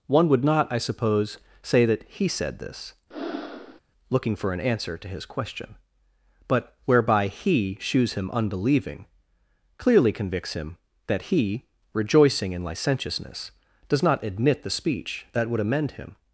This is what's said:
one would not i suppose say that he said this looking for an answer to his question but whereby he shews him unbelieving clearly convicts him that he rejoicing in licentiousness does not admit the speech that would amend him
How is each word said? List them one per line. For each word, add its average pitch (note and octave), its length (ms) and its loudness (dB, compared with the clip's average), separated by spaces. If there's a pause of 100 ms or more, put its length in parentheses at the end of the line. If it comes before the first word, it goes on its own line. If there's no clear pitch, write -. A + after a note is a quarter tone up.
one D#3 220 4
would C3 140 4
not D3+ 280 2
i B2 60 -2
suppose G#2+ 600 0 (260)
say B2 220 4
that A2 220 2
he - 200 -4
said C#2+ 320 -4
this - 340 -14 (1160)
looking A#2+ 280 0
for F#2+ 160 -2
an F2 80 -4
answer G#2+ 360 -4
to F#2+ 120 -14
his F2+ 160 -10
question - 500 -10 (720)
but - 380 -2
whereby A2 420 4
he G2+ 520 0
shews B2 340 0
him F#2+ 180 -6
unbelieving G2+ 760 -2 (680)
clearly E3 360 6
convicts F#2 400 -4
him D#2+ 240 -8 (300)
that G2 160 -2
he A#2 420 -2 (280)
rejoicing A2 600 4
in F2+ 100 -6
licentiousness - 880 -6 (380)
does C#3+ 140 2
not D3+ 200 2
admit A#2 400 0
the - 80 -6
speech - 600 -6
that A#2 160 0
would A#2 100 -2
amend B2+ 340 -2
him - 220 -16 (200)